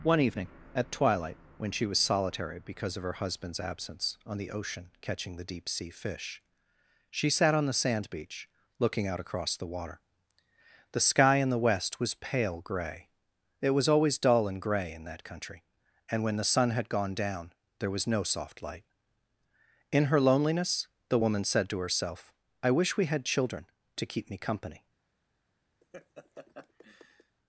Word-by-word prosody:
One 165 0 +5
evening 110 -9 +1 0.3
at - - -2
twilight - - +1 0.2
when 105 - -4
she 115 - -1
was 100 -3 +3
solitary 95 -2 +1
because 95 -1 -7
of 95 - -8
her 90 0 -6
husband's 90 -3 -5
absence - - -4
on 105 - -7
the 100 -2 -7
ocean 100 -4 -7
catching 90 - -6
the 90 +1 -11
deep 90 -2 -8
sea 85 -1 -4
fish, - - -8 0.7
she 150 - +1
sat 155 +2 +6
on 150 -2 +3
the 130 - +2
sand 110 -6 +1
beach 75 - -10 0.3
looking 105 - +1
out 90 -2 -4
across 90 - -3
the 90 - -9
water. 85 -1 -9 0.9
The - - +5
sky 135 0 +8
in 135 -1 +3
the 125 -2 +1
west 110 -6 +1
was 120 -3 -1
pale 105 -10 -2
grey; - - -7 0.5
it 135 - +2
was 135 -1 +4
always 150 -2 +5
dull 120 -5 +5
and 95 -1 -6
grey 100 -3 -2
in 80 0 -13
that 80 -1 -12
country, - - -12 0.5
and 110 -1 -1
when 110 -1 0
the 105 -2 +3
sun 125 -2 +5
had 120 0 -2
gone 100 -1 -1
down 95 -4 -5 0.2
there 100 -1 -3
was 100 - -1
no 110 -4 +1
soft 85 - -2
light. - - -10 1.1
In 145 +1 +5
her 150 +1 +5
loneliness 150 +7 +3 0.2
the 125 -2 +3
woman 110 -3 +2
said 100 -1 +2
to 100 - -3
herself, 90 -1 -2 0.3
"I 125 - +4
wish 175 +6 +3
we 195 -4 +2
had 150 -4 -2
children 130 -4 0 0.3
to - - -3
keep - - -7
me - - -7
company." - - -7
105 Hz, 170 wpm, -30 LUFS, 95-135 Hz, 1.1 s, sky